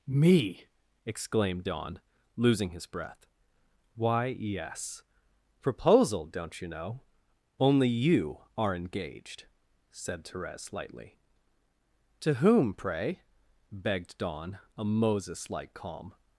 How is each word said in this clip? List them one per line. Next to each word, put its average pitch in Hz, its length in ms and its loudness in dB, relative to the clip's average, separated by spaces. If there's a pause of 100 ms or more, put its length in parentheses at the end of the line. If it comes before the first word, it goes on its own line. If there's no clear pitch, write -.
"Me!" 139 580 4 (400)
exclaimed 98 580 0
Don, 85 380 -4 (360)
losing 110 340 4
his 80 160 -12
breath. - 400 -12 (720)
"Why, 117 320 0
yes. - 760 -8 (580)
Proposal, 135 640 4
don't 85 360 -10
you 90 60 -8
know? 85 340 -8 (580)
Only 135 300 6
you 120 500 2 (180)
are 101 180 0
engaged," 87 720 -10 (460)
said 87 320 -8
Therese - 480 -10
lightly. - 460 -12 (1040)
"To 147 140 2
whom, 156 380 6
pray?" 98 480 -4 (500)
begged 95 460 -4
Don, 87 420 -6 (180)
a 110 60 -6
Moses 104 680 0
like 73 240 -8
calm. 82 400 -12 (240)